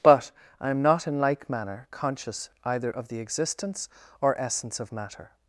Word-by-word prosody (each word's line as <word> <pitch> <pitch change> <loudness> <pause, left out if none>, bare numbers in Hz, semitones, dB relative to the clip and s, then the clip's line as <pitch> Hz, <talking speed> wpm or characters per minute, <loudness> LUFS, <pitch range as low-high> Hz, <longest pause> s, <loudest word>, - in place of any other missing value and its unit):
But, 145 -4 +10 0.3
I 135 - 0
am 135 0 +1
not 155 +3 +6
in 145 -3 -1
like 140 0 +2
manner 115 -1 -5
conscious 135 -6 -4
either 125 0 0
of 120 0 -5
the 115 - -6
existence 160 - -2 0.3
or 135 -2 +4
essence 120 -2 -1
of 115 -2 -8
Matter. 105 -3 -10
130 Hz, 175 wpm, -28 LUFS, 115-140 Hz, 0.3 s, But